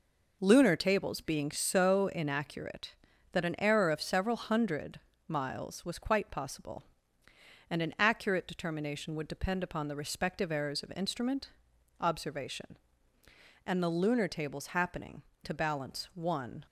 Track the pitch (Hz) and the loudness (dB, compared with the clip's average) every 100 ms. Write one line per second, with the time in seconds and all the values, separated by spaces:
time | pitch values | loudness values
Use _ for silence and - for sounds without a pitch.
0 | _ _ _ _ 190 247 247 160 190 196 | _ _ _ _ 8 10 10 6 4 2
1 | - - - 156 147 - - 196 185 196 | 0 -6 -2 0 0 -2 2 4 6 4
2 | 196 170 147 143 147 - - - - - | 2 0 -2 -2 -4 -10 -10 -12 -14 -18
3 | - _ _ 185 175 - 208 220 175 151 | -20 _ _ -2 -2 0 4 4 4 2
4 | - 190 202 233 - 220 220 147 - - | 0 0 0 -4 0 2 2 -2 -6 -14
5 | _ _ - 156 131 117 - - 175 - | _ _ -4 -2 -2 -6 -8 -8 -10 -10
6 | - 214 - - 143 - - - - _ | 0 0 0 -8 -8 -10 -12 -12 -14 _
7 | _ _ - _ - - _ 170 160 - | _ _ -20 _ -20 -20 _ -2 -2 2
8 | 208 226 - 185 - - 175 156 147 147 | 2 2 0 -2 -2 -8 -6 -4 -6 -6
9 | - 156 156 - 190 190 180 160 147 147 | -6 -6 -6 -4 -2 -2 -2 -4 -4 -6
10 | 147 - 185 - 185 151 147 147 - - | -6 -2 -4 -2 -2 -2 -2 -6 -8 -6
11 | 196 - 240 269 - - _ _ _ _ | -6 -2 -2 -2 -6 -20 _ _ _ _
12 | 170 156 156 147 127 - - - _ _ | -2 -2 -6 -8 -8 -10 -12 -18 _ _
13 | _ _ - - - - - 185 170 170 | _ _ -20 -20 -20 -14 -2 0 2 2
14 | 196 247 175 - 147 143 - 180 180 - | 2 2 0 -2 -6 -6 -4 -2 -2 -4
15 | - - - _ - 147 156 147 131 - | -12 -16 -20 _ -10 -2 -2 -2 -6 -10
16 | - 175 165 156 120 143 - | -12 -4 -2 -2 -4 -12 -14